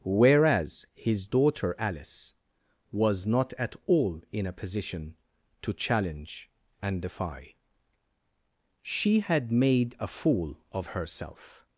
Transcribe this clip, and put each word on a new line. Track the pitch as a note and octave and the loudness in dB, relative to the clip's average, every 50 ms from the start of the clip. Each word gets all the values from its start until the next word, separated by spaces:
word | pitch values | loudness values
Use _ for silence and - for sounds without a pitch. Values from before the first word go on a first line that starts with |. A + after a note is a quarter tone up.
| _ | _
Whereas | F#2 G2 G#2 A#2+ C3 C#3+ D3 D#3 D#3 C3 F#2+ D#2+ D2+ - - - _ _ | 0 4 6 6 8 8 6 6 4 4 2 0 -2 -8 -12 -14 _ _
his | - - A#2 A2 G2+ F#2+ | -4 -2 0 0 0 -2
daughter | - - C3 C#3 D3+ D3 - - F2+ F2 | 0 2 4 4 2 2 0 -4 -4 -2
Alice | - A2+ G#2 F2 D2 - - - - - - _ _ _ _ _ _ _ _ _ _ _ _ | -2 -4 -4 -4 -6 -10 -12 -12 -12 -12 -14 _ _ _ _ _ _ _ _ _ _ _ _
was | - G2+ A2 G#2+ G2+ F#2 F#2 | 0 2 2 2 2 0 0
not | G#2+ A2+ B2+ C3 - - - | 0 2 2 0 -2 -4 -6
at | B2 - - - _ | -6 -6 -6 -10 _
all | - F3+ D#3+ B2 F#2+ E2 D#2 - _ | 2 2 4 4 0 -2 -6 -12 _
in | - G#2 G2 | -4 -4 -4
a | F#2 F2+ | -4 -6
position | - - F2+ F#2+ G#2 F#2+ - - E2 D#2 D#2 - _ _ _ _ _ _ _ _ _ | -8 -10 -4 -4 -4 -4 -4 -6 -6 -8 -10 -12 _ _ _ _ _ _ _ _ _
to | - - G2+ | -6 -6 -4
challenge | - - - B2 A2 G2 F2 D#2 D2 D#2 - - - - _ _ _ _ _ _ _ | -4 -2 0 0 0 0 -2 -4 -8 -12 -12 -14 -16 -18 _ _ _ _ _ _ _
and | - G2 G2 F2+ | -4 -4 -4 -4
defy. | F2 F2+ - - F#2 E2 C#2+ C#2 C#2 - _ _ _ _ _ _ _ _ _ _ _ _ _ _ _ _ _ _ _ _ _ _ _ _ _ _ | -4 -8 -6 -6 -6 -6 -6 -12 -16 -20 _ _ _ _ _ _ _ _ _ _ _ _ _ _ _ _ _ _ _ _ _ _ _ _ _ _
She | _ - - - - G#3 G#3+ A3 | _ -6 -4 0 2 2 2 2
had | G3+ - E3+ D3+ B2+ A2+ | 2 2 0 0 0 2
made | A#2 A#2+ C3 C3+ C3 B2 B2 A#2+ - - | 2 4 4 4 4 4 2 0 -2 -8
a | A2 | -8
fool | - - - - E3 C3 F#2 E2 D2 D2 - _ _ | -8 -8 0 2 2 2 2 0 -4 -8 -12 _ _
of | - G2 F2 | -6 -6 -6
herself. | - - F#2+ E2 D#2+ - - - D2+ D2 - - - - - _ _ _ | -4 -6 -4 -4 -4 -4 -6 -8 -10 -12 -18 -20 -20 -20 -20 _ _ _